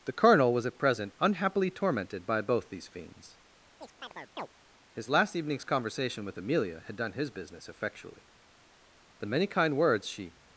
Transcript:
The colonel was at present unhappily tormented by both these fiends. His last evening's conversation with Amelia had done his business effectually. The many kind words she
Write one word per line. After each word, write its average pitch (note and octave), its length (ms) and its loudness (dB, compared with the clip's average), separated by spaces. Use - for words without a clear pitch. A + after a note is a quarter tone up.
The C3 80 -4
colonel D3+ 380 8
was A#2+ 140 0
at A#2+ 140 -6
present A2+ 400 2
unhappily F#3+ 500 0
tormented G#2 560 -2
by A2 160 0
both A2 280 0
these F#2 180 -12
fiends. - 500 -18
His A2+ 160 -8
last F#3 280 4
evening's D3+ 280 -4
conversation B2 600 -2
with F#2+ 120 -8
Amelia G2 520 -2
had G#2 80 -10
done A2 160 -6
his C3 180 -6
business E2 380 -14
effectually. - 580 -10
The - 60 -6
many C#3+ 200 0
kind D#3+ 300 0
words C3+ 320 2
she F#2 300 -12